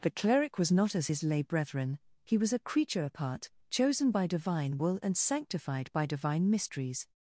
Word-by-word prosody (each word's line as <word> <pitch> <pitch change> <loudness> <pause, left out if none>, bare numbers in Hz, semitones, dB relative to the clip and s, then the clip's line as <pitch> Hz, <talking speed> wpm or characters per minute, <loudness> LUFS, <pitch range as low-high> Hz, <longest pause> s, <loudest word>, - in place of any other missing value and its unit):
The 165 - +2
cleric 260 - +2
was 180 -2 +2
not 200 +3 +4
as 160 -4 0
his 155 0 -2
lay 150 -1 +1
brethren; 140 -3 -3 0.3
he 225 - +2
was 220 +2 +1
a 245 - +2
creature 275 - 0
apart, 135 -2 -6 0.2
chosen 265 +1 +3
by 200 -5 +1
Divine 160 -5 -2
will 170 +6 0
and 190 -2 -1
sanctified 170 - -1
by 155 -1 +1
Divine 150 +5 0
mysteries. 135 -11 -2
170 Hz, 180 wpm, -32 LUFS, 145-215 Hz, 0.3 s, not